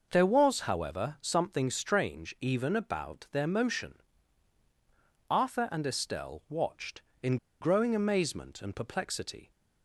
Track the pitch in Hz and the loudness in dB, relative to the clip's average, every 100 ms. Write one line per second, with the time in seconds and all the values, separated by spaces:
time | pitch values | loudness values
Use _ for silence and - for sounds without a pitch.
0 | _ 180 185 262 285 - - 90 78 80 | _ 6 8 8 6 4 -2 -2 -2 -4
1 | 127 151 - 170 170 147 131 - - 302 | -4 -4 0 0 2 0 0 -2 0 0
2 | 110 73 82 - 127 127 131 214 - 78 | 0 -4 -12 -6 -2 0 0 -2 -2 -6
3 | 73 76 - 139 147 202 240 - 71 - | -6 -12 -6 -2 0 0 0 -2 -6 -16
4 | _ _ _ _ _ _ _ _ _ _ | _ _ _ _ _ _ _ _ _ _
5 | _ _ _ 170 254 - 233 156 143 - | _ _ _ 0 0 -2 -2 -2 -2 -4
6 | - 87 69 76 _ 156 143 - - - | -4 -6 -6 -12 _ -2 -2 -4 -16 -16
7 | _ _ 127 127 _ _ 156 202 240 220 | _ _ -2 -2 _ _ 2 2 2 2
8 | 208 196 156 - 67 - 101 98 117 - | 2 2 0 -4 -12 -10 -10 -8 -6 -6
9 | - - - - - _ _ _ | -6 -6 -8 -12 -20 _ _ _